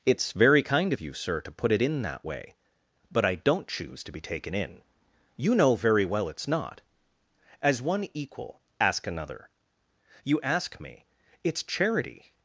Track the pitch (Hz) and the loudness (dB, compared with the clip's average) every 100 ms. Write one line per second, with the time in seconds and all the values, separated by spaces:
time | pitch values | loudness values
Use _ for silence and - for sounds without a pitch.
0 | - 123 - 90 123 147 - 139 190 139 | 2 2 -2 4 6 6 4 0 0 -4
1 | 76 - - 80 - - 113 104 131 151 | -6 -8 -4 -4 -6 -4 0 2 2 0
2 | 95 65 80 69 - _ _ _ _ _ | -4 -6 -8 -10 -12 _ _ _ _ _
3 | _ 113 101 90 139 175 - - 71 65 | _ 2 2 2 2 2 -2 -10 -10 -12
4 | - 78 - 80 - 95 82 - _ _ | -12 -12 -8 -8 -4 -4 -4 -8 _ _
5 | _ _ _ - 131 240 139 117 113 107 | _ _ _ -4 0 4 6 6 4 4
6 | 95 104 87 - - 156 87 - _ _ | 2 0 -4 -6 -4 -4 -4 -14 _ _
7 | _ _ _ _ _ - 143 123 135 196 | _ _ _ _ _ 0 0 0 -2 -4
8 | 202 151 139 - - - _ _ 101 - | -4 -8 -10 -10 -12 -14 _ _ 2 2
9 | - 82 76 65 - _ _ _ _ _ | -6 -6 -8 -12 -16 _ _ _ _ _
10 | _ - 135 147 135 170 - - 69 60 | _ -12 -2 -2 0 -4 -4 -12 -16 -18
11 | _ _ _ _ 165 160 - - 196 220 | _ _ _ _ -4 -4 -8 -2 0 0
12 | - - _ _ | -4 -14 _ _